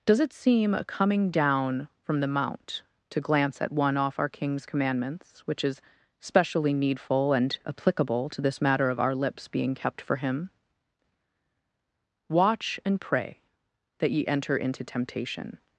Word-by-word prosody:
Does 215 +1 +7
it 310 - +2
seem 225 -6 +4
a - - -1
coming 200 0 +2
down 135 -4 +2 0.2
from 150 -2 -1
the 140 - +1
mount 140 0 -3 0.3
to - - -1
glance 140 -3 +1
at - - -1
one 140 -2 +2
off 140 0 0
our 145 - 0
King's 140 -1 -4
commandments, 135 +2 -3
which 150 -1 -4
is 140 -1 -2 0.4
specially 165 -5 +3
needful 140 0 +1
and 130 0 +2
applicable 145 -6 0
to - - -8
this 135 0 0
matter 135 -2 +3
of 125 - -3
our 130 +2 +2
lips 135 0 -3
being 130 +1 -1
kept - - -4
for - - -1
Him? 135 +6 -3 1.8
'Watch 190 +7 +3
and 195 0 +1
pray, - - -2 0.6
that - - +2
ye 150 - 0
enter 140 -1 +1
into 130 0 -3
temptation.' 125 0 -6
140 Hz, 155 wpm, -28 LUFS, 135-155 Hz, 1.8 s, Does